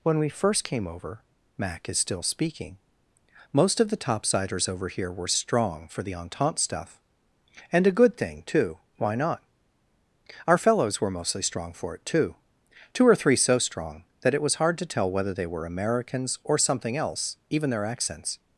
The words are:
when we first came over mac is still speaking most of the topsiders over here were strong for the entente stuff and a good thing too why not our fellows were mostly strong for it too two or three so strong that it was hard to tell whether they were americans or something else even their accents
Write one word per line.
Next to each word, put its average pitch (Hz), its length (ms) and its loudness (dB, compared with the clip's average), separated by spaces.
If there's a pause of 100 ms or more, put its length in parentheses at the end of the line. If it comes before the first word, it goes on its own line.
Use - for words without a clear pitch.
when 160 140 2
we 151 120 0
first 196 340 0
came 110 240 -4
over 85 340 -10 (380)
mac 87 280 -6
is 95 120 -2
still 87 240 -2
speaking 95 560 -6 (720)
most 175 260 4
of 214 120 4
the 214 120 -6
topsiders 98 640 0
over 92 200 -6
here 90 240 -4
were 90 160 -8
strong 87 600 0
for - 140 -8
the 95 140 -6
entente 110 420 -2
stuff - 420 -4 (720)
and 180 140 4
a 190 140 4
good 240 180 6
thing 78 300 -4
too 101 320 0 (180)
why 107 160 0
not 135 300 -4 (1040)
our 170 100 8
fellows 170 460 2
were 101 100 0
mostly 92 320 -4
strong 87 300 -6
for 85 220 -8
it - 100 -20
too 135 320 0 (560)
two 254 140 6
or 214 100 8
three 139 180 4
so 123 240 4
strong 80 460 -6 (160)
that 131 140 4
it 147 60 -2
was 147 140 0
hard 165 240 0
to 180 60 -6
tell 98 260 -2
whether 98 240 -2
they 90 120 -2
were 85 180 -6
americans 117 800 -4
or 151 120 0
something 127 380 -2
else 127 400 -6 (140)
even 151 200 0
their 107 160 -2
accents - 540 -6 (180)